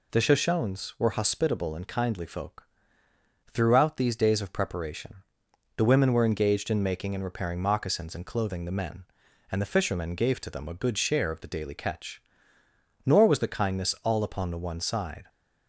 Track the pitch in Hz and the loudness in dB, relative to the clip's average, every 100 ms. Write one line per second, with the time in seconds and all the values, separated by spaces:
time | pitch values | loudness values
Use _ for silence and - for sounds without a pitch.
0 | _ 117 - 139 - 175 110 92 - - | _ 0 4 2 2 0 -2 -6 -10 0
1 | 113 - 107 - 156 110 85 80 90 - | 0 0 -2 0 0 0 -2 -4 -6 -2
2 | 120 87 85 87 73 - _ _ _ _ | -2 -2 -6 -8 -10 -14 _ _ _ _
3 | _ _ _ _ _ - 117 123 151 - | _ _ _ _ _ 2 6 6 4 2
4 | 123 110 110 107 98 - 98 90 80 - | -2 4 4 4 -2 -4 -4 -4 -6 -8
5 | - - _ _ _ _ _ - 113 131 | -14 -18 _ _ _ _ _ 0 6 6
6 | 135 120 113 104 104 104 - 107 98 92 | 6 4 2 4 2 2 0 0 0 -2
7 | 98 98 95 - 90 87 95 104 92 - | -4 -6 -6 -4 -4 -2 0 0 -2 -6
8 | 80 87 87 117 110 87 85 98 87 - | -6 -10 -6 -4 -2 -4 -4 -4 -4 -8
9 | - _ _ _ _ 98 98 190 - 87 | -18 _ _ _ _ -4 2 0 2 -2
10 | 82 87 123 127 - 69 73 87 127 104 | -4 0 0 0 -4 -8 -8 -4 -2 -2
11 | - 151 87 80 78 82 73 71 - 82 | -2 0 -2 -4 -8 -8 -6 -6 -6 -6
12 | - - _ _ _ _ _ _ _ _ | -14 -16 _ _ _ _ _ _ _ _
13 | - 170 220 147 110 - 98 95 92 - | 4 6 6 4 0 0 0 0 -4 -4
14 | 113 110 107 - 90 85 87 82 - 110 | -2 0 -2 -4 -4 -4 -6 -6 -4 -4
15 | 85 - 85 _ _ _ | -6 -10 -18 _ _ _